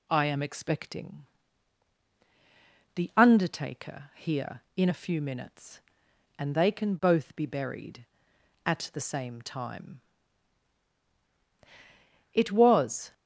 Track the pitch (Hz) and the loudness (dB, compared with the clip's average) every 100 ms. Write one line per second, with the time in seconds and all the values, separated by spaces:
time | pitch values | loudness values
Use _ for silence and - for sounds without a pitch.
0 | _ 160 147 139 143 - - 156 - - | _ 0 0 -2 -6 -8 -4 -4 -4 -12
1 | - 147 143 _ _ _ _ _ _ _ | -12 -18 -20 _ _ _ _ _ _ _
2 | _ _ _ _ _ _ _ _ _ - | _ _ _ _ _ _ _ _ _ -6
3 | 180 - 240 226 180 - 139 131 - 143 | 0 6 8 8 4 -4 -8 -8 -14 -14
4 | 143 - - 147 127 - _ - 185 - | -18 -10 -4 -4 -4 -12 _ 0 0 0
5 | - 165 143 127 - - - - _ _ | -4 -4 -4 -8 -10 -16 -20 -20 _ _
6 | _ _ _ - 143 147 185 214 208 190 | _ _ _ -8 -2 2 2 2 -4 2
7 | 185 165 - - 147 139 131 113 107 - | 4 4 0 -8 -6 -4 -6 -8 -12 -16
8 | - _ _ _ _ _ - 160 - 147 | -20 _ _ _ _ _ -4 -4 -6 -10
9 | - 147 127 117 - 135 117 104 - 127 | -8 -8 -8 -12 -12 -10 -10 -12 -16 -20
10 | _ _ _ _ _ _ _ _ _ _ | _ _ _ _ _ _ _ _ _ _
11 | _ _ _ _ _ _ - - - _ | _ _ _ _ _ _ -20 -20 -20 _
12 | _ _ _ - 220 202 240 202 123 - | _ _ _ -2 0 6 6 6 2 -6
13 | - _ | -14 _